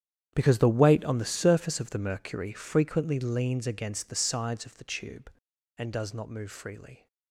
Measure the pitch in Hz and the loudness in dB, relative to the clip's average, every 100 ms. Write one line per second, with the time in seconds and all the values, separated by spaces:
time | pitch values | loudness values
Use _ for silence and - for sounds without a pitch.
0 | _ _ _ - 139 120 123 117 147 151 | _ _ _ 2 4 6 4 8 6 6
1 | - 127 107 - 175 170 - - 117 101 | 4 -2 -2 2 4 4 2 -6 -6 -4
2 | 101 95 - - 95 - - 156 151 165 | -4 -4 -6 -6 -6 -8 0 0 2 0
3 | 160 139 123 120 127 127 120 104 107 98 | 0 -2 0 0 0 0 -4 -6 -6 -8
4 | - - - 123 117 117 117 - - - | -6 -4 -2 -2 -4 -6 -10 -18 -10 -10
5 | - - - _ _ _ _ - 117 113 | -10 -14 -18 _ _ _ _ -8 -6 -4
6 | 107 113 107 110 104 - - 107 123 127 | -6 -8 -8 -8 -10 -10 -12 -12 -16 -20
7 | _ _ _ | _ _ _